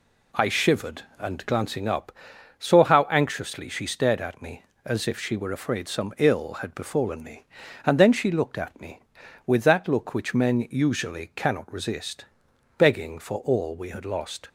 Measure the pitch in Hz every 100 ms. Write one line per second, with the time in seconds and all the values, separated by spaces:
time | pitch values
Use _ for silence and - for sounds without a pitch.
0 | _ _ _ - 107 - - 143 82 80
1 | - _ 101 87 - 120 110 98 101 87
2 | - - - - - _ - 175 160 151
3 | 147 156 143 - - - - - 101 -
4 | 127 110 90 - 82 85 _ _ - 113
5 | - - - 107 95 98 - 107 85 -
6 | 101 - 147 92 80 78 95 - - 151
7 | 113 80 80 - _ - - - - 143
8 | 202 233 202 165 135 - 85 - 87 -
9 | _ _ - - - 123 143 180 180 127
10 | - 110 - 123 123 123 113 131 147 120
11 | - 85 82 - 151 98 - 95 117 92
12 | - - - _ _ _ _ _ 160 -
13 | 80 82 - 104 - 120 80 85 90 82
14 | 98 95 76 - -